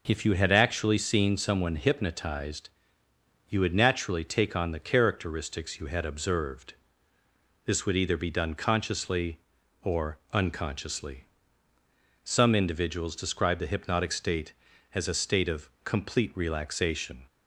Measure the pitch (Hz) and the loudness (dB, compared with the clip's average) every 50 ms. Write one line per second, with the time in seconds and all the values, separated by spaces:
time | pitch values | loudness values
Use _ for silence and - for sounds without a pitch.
0 | _ - 110 - - 107 98 85 101 90 98 104 120 117 - - - 107 107 104 | _ 0 0 2 4 2 4 6 6 8 8 8 6 6 2 -2 2 2 2 2
1 | - - - 104 101 101 101 95 - - 101 95 90 85 82 76 - 135 - - | 2 2 2 4 4 4 2 0 0 0 0 2 0 0 -2 0 0 0 0 2
2 | 107 85 78 - - 82 73 73 71 73 78 - - - _ _ _ _ _ _ | -2 -4 -4 -4 -6 -6 -6 -4 -6 -8 -10 -10 -14 -18 _ _ _ _ _ _
3 | _ _ _ _ _ _ _ _ _ _ 107 98 92 87 82 101 113 127 131 - | _ _ _ _ _ _ _ _ _ _ 0 2 2 2 4 4 4 4 4 2
4 | - - 92 82 82 - - - 107 101 - 92 85 85 80 80 - - - 127 | -4 -4 -4 -4 -4 -2 0 0 0 2 0 -2 -2 -2 -4 -8 -4 0 2 4
5 | 117 104 92 - - 85 80 80 78 - - 85 78 - - - 80 69 76 85 | 4 4 0 -2 -8 -6 -6 -6 -8 -6 -8 -10 -8 -10 -10 -10 -8 -4 -4 -4
6 | 78 78 71 73 - 98 90 82 76 69 64 - - - - _ _ _ _ _ | -4 -4 -6 -4 -2 -2 0 0 -2 -4 -8 -12 -16 -20 -20 _ _ _ _ _
7 | _ _ _ _ _ _ _ _ _ _ _ _ _ - 101 - - 104 90 95 | _ _ _ _ _ _ _ _ _ _ _ _ _ -2 -2 0 0 2 2 2
8 | 95 85 87 76 87 85 80 90 82 80 80 - - - 110 110 - - 98 - | 2 2 0 -2 -2 -2 -2 -2 -2 -2 -4 -2 0 0 0 0 0 -4 -6 -6
9 | - - 95 90 87 85 80 _ _ _ _ _ _ _ _ _ - 101 85 82 | -4 -4 -2 -2 -2 -4 -6 _ _ _ _ _ _ _ _ _ -4 -2 -2 0
10 | 78 78 78 _ _ _ - 107 95 87 76 - 85 73 69 - - - - - | -2 -4 -8 _ _ _ 0 0 0 0 -2 -4 -6 -6 -6 -8 -8 -8 -8 -8
11 | - 73 67 65 - _ _ _ _ _ _ _ _ _ _ _ _ _ _ _ | -8 -10 -12 -14 -18 _ _ _ _ _ _ _ _ _ _ _ _ _ _ _
12 | _ _ _ _ _ - - - 120 120 110 104 95 85 82 80 87 82 - 87 | _ _ _ _ _ -2 2 4 6 6 6 4 4 2 0 0 -2 -2 -2 -4
13 | 82 82 80 - - - - - 101 87 90 87 90 76 101 95 - - 90 87 | -4 -4 -6 -6 -6 -8 -2 0 2 2 2 0 -2 -4 -4 -4 -2 0 0 0
14 | 90 85 - - - - 85 80 76 - - _ _ _ - _ _ _ - 98 | 0 0 -4 -4 -2 -2 -2 -2 -4 -8 -16 _ _ _ -20 _ _ _ -4 -4
15 | 82 92 87 - - - 104 98 90 87 80 78 - - _ _ _ - - 104 | -2 -2 -2 -4 -2 0 0 0 2 0 -2 -4 -8 -16 _ _ _ -2 -2 -2
16 | 95 - - 135 107 - - 95 87 82 78 76 76 - - - 92 82 80 - | -2 0 0 0 0 0 -2 -4 -2 -2 -2 -4 -4 -6 -2 -2 0 0 0 -2
17 | - - - 64 65 _ _ _ _ | -6 -10 -12 -18 -18 _ _ _ _